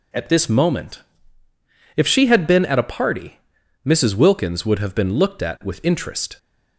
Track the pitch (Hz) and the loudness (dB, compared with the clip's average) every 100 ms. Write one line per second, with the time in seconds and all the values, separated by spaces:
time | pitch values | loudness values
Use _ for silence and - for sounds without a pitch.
0 | _ 123 - 165 - 113 170 110 - - | _ -10 -2 0 2 2 2 -2 -8 -18
1 | _ _ - _ _ _ _ _ _ - | _ _ -20 _ _ _ _ _ _ -2
2 | 151 - 262 233 156 180 185 131 113 - | 0 2 4 4 4 2 2 0 -2 -4
3 | 254 - - _ _ _ _ _ 131 160 | -4 -4 -10 _ _ _ _ _ -2 0
4 | 117 98 165 196 87 87 110 101 101 110 | 0 4 2 2 -4 -4 -2 -2 -2 -2
5 | 95 113 196 - 82 - 98 92 170 175 | -2 0 -2 -2 -8 -6 -10 -4 -2 -2
6 | - - - - _ _ _ | -4 -10 -12 -14 _ _ _